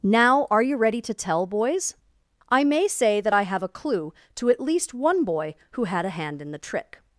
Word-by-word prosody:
Now 240 Hz, +7 st, +5 dB
are 215 Hz, +2 st, +5 dB
you 280 Hz, +3 st, 0 dB
ready 225 Hz, 0 st, +2 dB
to 225 Hz, 0 st, -6 dB
tell, 175 Hz, -3 st, -1 dB
boys? 235 Hz, -, -1 dB, 0.6 s
I 255 Hz, +2 st, +5 dB
may 300 Hz, +7 st, +3 dB
say 215 Hz, -, +2 dB
that 210 Hz, -1 st, +2 dB
I 205 Hz, -, +6 dB
have 190 Hz, -1 st, -3 dB
a 185 Hz, -, -4 dB
clue 170 Hz, -, -5 dB, 0.2 s
to 245 Hz, -, -4 dB
at 245 Hz, -, +4 dB
least 315 Hz, -1 st, -1 dB
one 320 Hz, +5 st, +1 dB
boy 155 Hz, -3 st, -4 dB, 0.2 s
who 245 Hz, -, -3 dB
had 180 Hz, -4 st, -2 dB
a -, -, -3 dB
hand 150 Hz, -4 st, -7 dB
in 145 Hz, 0 st, -12 dB
the 150 Hz, -, -10 dB
trick." -, -, -9 dB
220 Hz, 225 wpm, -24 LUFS, 185-265 Hz, 0.6 s, I